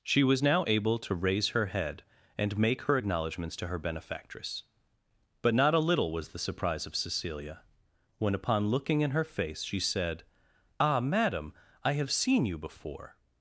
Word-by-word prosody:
She 140 - +4
was 135 0 +4
now 145 +6 +5
able 110 +1 +2
to 110 -3 -4
raise 95 +3 +1
her 110 -3 +1
head, 95 - -4 0.4
and 105 0 -1
make 110 +3 +2
her 145 +2 +3
acknowledgments 85 -7 -2
to - - -5
her 90 +1 -4
benefactress; 80 0 -7 0.8
but 120 -1 +3
not 140 +6 +5
a 165 - +6
little 160 - +2
was 80 -1 -5
the - - -12
surprise - - -2
of - - -13
Cecilia, 75 -2 -4 0.6
when, 105 -2 +1
upon 105 +1 0
looking 140 +6 +1
in 145 -2 +1
her 160 +3 +2
face, 155 - -5
she 100 - -3
said, 85 -3 -1 0.6
"Ah, 150 -5 +4
madam, 140 - 0 0.3
I - - +2
have 145 -1 -2
seen 260 - +4
you 90 -6 -3
before!" 80 +1 -12
110 Hz, 175 wpm, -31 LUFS, 90-140 Hz, 0.8 s, a